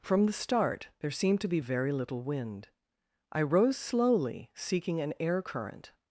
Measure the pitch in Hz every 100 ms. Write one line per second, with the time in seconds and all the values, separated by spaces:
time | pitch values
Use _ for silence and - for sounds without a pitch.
0 | - 196 214 208 - 240 156 - - _
1 | 147 - 190 202 202 170 123 127 135 139
2 | 123 123 127 147 113 101 - _ _ _
3 | _ _ _ 151 151 175 247 262 - 240
4 | 247 226 127 - 113 - - 180 170 165
5 | 147 - 165 185 - 123 107 - - _
6 | _